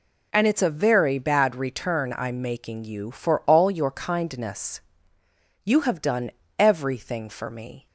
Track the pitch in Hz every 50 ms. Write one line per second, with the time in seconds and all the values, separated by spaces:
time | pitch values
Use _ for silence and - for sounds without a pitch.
0 | _ _ _ _ _ _ - 208 214 214 208 - 196 165 151 151 196 220 233 202
1 | 165 139 139 135 135 151 147 143 135 131 120 127 135 131 127 - - 180 170 156
2 | 135 123 120 - 127 127 123 123 127 123 120 117 - - 113 113 110 107 107 104
3 | 101 113 127 - - 170 156 - - - 156 165 180 196 196 165 147 135 - -
4 | - - 175 175 170 160 139 123 117 104 98 - - - - - _ _ _ _
5 | _ _ _ _ _ _ _ _ _ _ _ _ _ 196 240 311 294 269 196 156
6 | - 147 123 123 123 113 _ _ _ _ _ - 202 214 202 160 143 135 131 113
7 | - - 123 113 110 107 - - 117 127 120 113 110 - 131 135 _ _